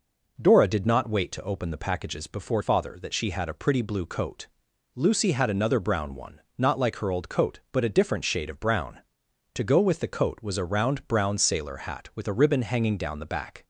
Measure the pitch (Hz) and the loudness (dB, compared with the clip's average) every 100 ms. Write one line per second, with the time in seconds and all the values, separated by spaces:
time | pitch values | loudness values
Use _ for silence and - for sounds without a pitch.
0 | _ _ _ - 151 214 101 104 95 117 | _ _ _ 2 8 8 8 4 4 2
1 | 120 104 90 - - 98 87 78 - 92 | 2 -2 -2 -6 -6 -4 -4 -4 -4 -4
2 | 82 - - 104 - 110 - 101 - 90 | -4 -8 -8 -10 -2 -2 2 0 0 -8
3 | 87 - 107 87 82 76 - 135 104 101 | -4 -2 -2 -2 -6 -2 0 0 0 -4
4 | 87 - 85 - - _ _ _ _ - | -4 -4 -6 -6 -20 _ _ _ _ 0
5 | 165 226 202 127 123 98 113 120 98 87 | 0 2 0 2 0 2 2 0 0 -2
6 | 76 67 - - _ - 131 131 123 - | -2 -10 -14 -18 _ -2 0 2 -2 -2
7 | 101 90 - - 131 - _ 131 117 139 | -4 -4 -2 0 0 -2 _ -2 2 2
8 | 202 101 - 90 76 76 110 107 64 - | 2 -2 -2 -4 -4 -4 0 0 -2 -12
9 | _ _ _ _ _ - 104 147 202 165 | _ _ _ _ _ -6 2 4 4 0
10 | 110 - 98 - 104 95 87 104 117 143 | -4 0 -2 -2 -6 -4 -2 0 0 -2
11 | - 110 101 101 - 82 73 69 - 67 | 0 2 2 0 0 -2 -4 -10 -8 -10
12 | - - - 98 147 135 104 123 113 101 | -10 -8 -4 2 4 4 0 0 2 0
13 | 78 76 78 80 - - | -2 -6 -6 -6 -6 -14